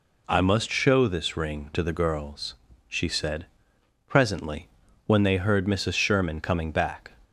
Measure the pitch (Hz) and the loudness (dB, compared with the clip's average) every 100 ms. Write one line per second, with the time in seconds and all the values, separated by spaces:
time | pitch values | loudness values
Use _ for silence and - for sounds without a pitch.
0 | _ _ - 90 92 107 - - 143 131 | _ _ 0 2 4 2 0 0 2 4
1 | 120 87 - - 78 76 73 - 82 82 | 2 0 -4 -4 -6 -6 -6 -4 -4 0
2 | 82 78 73 73 - - _ - _ - | -2 -2 -8 -12 -14 -14 _ -20 _ -6
3 | - - 78 78 87 _ _ _ _ _ | -4 -4 -4 -6 -10 _ _ _ _ _
4 | _ 139 117 98 78 73 - _ _ _ | _ 4 4 -2 -6 -10 -12 _ _ _
5 | - 107 98 95 98 101 95 95 - - | 2 4 4 2 2 2 2 -2 -2 -2
6 | - 101 87 78 - 87 80 82 78 76 | 0 2 0 -4 -2 -2 0 -2 -2 -6
7 | - _ _ | -20 _ _